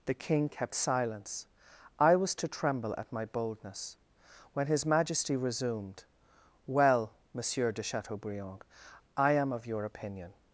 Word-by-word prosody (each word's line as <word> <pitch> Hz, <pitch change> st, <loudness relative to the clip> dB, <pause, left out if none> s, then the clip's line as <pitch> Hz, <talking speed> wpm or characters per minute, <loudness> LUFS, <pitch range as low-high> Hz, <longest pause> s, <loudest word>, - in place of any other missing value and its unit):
The 130 Hz, -, 0 dB
King 150 Hz, +4 st, +1 dB
kept 125 Hz, -3 st, -5 dB
silence; 115 Hz, -6 st, -1 dB, 0.5 s
I 160 Hz, +4 st, +9 dB
was 190 Hz, 0 st, +1 dB
to 165 Hz, -, -3 dB
tremble 130 Hz, -8 st, -1 dB
at -, -, -9 dB
my 110 Hz, -1 st, -4 dB
boldness, 110 Hz, -3 st, -6 dB, 0.6 s
when 140 Hz, 0 st, 0 dB
His 150 Hz, 0 st, +2 dB
Majesty 155 Hz, -2 st, +3 dB
resumed: 120 Hz, -6 st, -3 dB, 0.6 s
"Well, 130 Hz, -5 st, +5 dB, 0.2 s
Monsieur 120 Hz, 0 st, 0 dB
de 110 Hz, 0 st, -5 dB
Chateaubriand, 105 Hz, -3 st, -6 dB, 0.5 s
I 140 Hz, +1 st, +6 dB
am 140 Hz, -2 st, +3 dB
of 120 Hz, -1 st, -6 dB
your 110 Hz, -2 st, -4 dB
opinion." 100 Hz, -3 st, -10 dB
120 Hz, 135 wpm, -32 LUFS, 110-140 Hz, 0.6 s, I